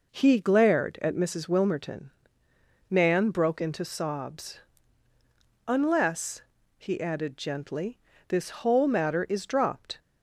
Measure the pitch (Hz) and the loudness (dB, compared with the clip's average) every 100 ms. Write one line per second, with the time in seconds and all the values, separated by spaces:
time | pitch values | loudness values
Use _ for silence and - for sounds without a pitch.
0 | _ - 269 247 190 202 226 151 - - | _ 2 4 4 4 6 6 4 0 -4
1 | 156 156 175 170 160 180 196 147 - - | -4 -2 -4 -4 -2 0 2 -2 -6 -14
2 | 135 _ _ _ _ _ _ _ _ 185 | -16 _ _ _ _ _ _ _ _ 2
3 | 170 175 220 180 160 160 160 156 175 - | 4 4 2 2 0 0 -6 -4 -8 -6
4 | 160 147 127 156 - - _ _ _ _ | -6 -6 -10 -14 -18 -18 _ _ _ _
5 | _ _ _ _ _ _ - 262 302 330 | _ _ _ _ _ _ -4 0 2 2
6 | 175 165 - - _ _ _ _ - 180 | 2 -2 -10 -12 _ _ _ _ -8 -4
7 | 170 156 156 135 - 139 143 139 196 - | -4 -4 -6 -8 -8 -8 -8 -8 -8 -10
8 | _ _ _ 180 - - 233 247 285 220 | _ _ _ -2 -2 -6 2 2 2 2
9 | 156 160 180 202 - 269 214 - - - | 0 -2 -2 -6 -2 0 0 -4 -16 -20
10 | _ _ | _ _